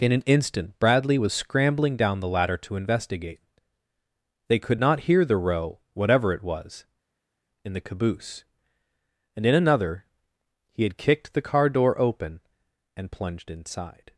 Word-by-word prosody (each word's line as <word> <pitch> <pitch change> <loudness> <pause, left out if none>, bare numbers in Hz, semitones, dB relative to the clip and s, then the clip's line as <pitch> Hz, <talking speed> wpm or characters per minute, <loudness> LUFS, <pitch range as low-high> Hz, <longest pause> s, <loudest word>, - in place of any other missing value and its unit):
In 125 0 +3
an 125 +1 +2
instant 110 - +1
Bradley 130 +5 +4
was 105 -6 0
scrambling 145 0 0
down 100 -4 0
the 90 - -5
ladder 90 0 0
to 100 - -10
investigate 95 -5 -5 1.1
they 115 - +3
could 120 +2 -3
not 145 +3 +3
hear 175 +3 +4
the 110 - +2
row, 85 -3 -3
whatever 105 0 +3
it 90 - -7
was, 80 -3 -9 0.8
in 95 - -10
the 90 - -6
caboose 105 +2 -5 0.9
and 110 - -6
in 120 - +5
another 140 - +2 0.7
he 115 - -1
had 100 -2 -4
kicked 150 +1 0
the 150 - -1
car 145 0 +2
door 130 -2 +2
open 110 -9 -2 0.6
and 95 -1 -11
plunged 90 -4 -10
inside. 85 +1 -12
110 Hz, 150 wpm, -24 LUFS, 90-135 Hz, 1.1 s, in